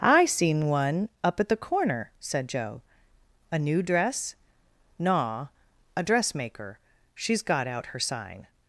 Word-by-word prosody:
"I 315 +8 +9
seen 160 - +3
one 145 +8 +1
up 175 +2 +2
at 210 - +2
the 225 - +4
corner!" 360 - -1
said 135 -3 -3
Joe. 115 -5 -5 0.7
"A 165 - 0
new 155 +5 +1
dress?" 180 +8 +1 0.6
"Naw, 145 -8 +1 0.5
a 185 - 0
dressmaker. 120 - 0 0.3
She's 225 -2 0
got 160 - 0
out 120 -1 -6
her - - -10
sign." - - -4
170 Hz, 140 wpm, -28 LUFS, 140-210 Hz, 0.7 s, I